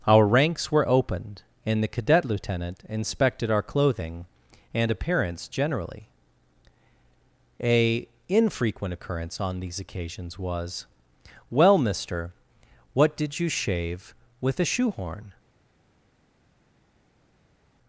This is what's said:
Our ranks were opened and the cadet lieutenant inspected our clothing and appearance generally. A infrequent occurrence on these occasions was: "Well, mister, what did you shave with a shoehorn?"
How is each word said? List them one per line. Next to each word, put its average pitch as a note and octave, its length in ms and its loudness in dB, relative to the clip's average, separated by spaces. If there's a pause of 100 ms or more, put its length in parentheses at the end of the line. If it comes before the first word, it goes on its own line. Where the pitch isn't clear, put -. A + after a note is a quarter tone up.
Our A2 180 8
ranks C#3 460 2
were D3+ 160 4
opened G#2+ 560 0 (220)
and A2 180 2
the G#2+ 40 0
cadet C#3+ 380 2
lieutenant F#2+ 640 -4
inspected A2 600 -2
our G#2 100 2
clothing F2 640 -2 (480)
and A2+ 160 0
appearance A2 580 -2
generally. C3 600 -4 (1500)
A A#2 460 2 (220)
infrequent C3 640 0
occurrence E2+ 460 -8
on F#2 200 -2
these F2+ 200 -8
occasions F2 600 -10
was: F2 480 -6 (640)
"Well, F3 260 6
mister, F2+ 540 -2 (600)
what D3+ 220 4
did D3 240 -4
you E3+ 100 0
shave F2 680 -4 (240)
with C3 200 -2
a F3+ 60 2
shoehorn?" G#2 680 -4 (2500)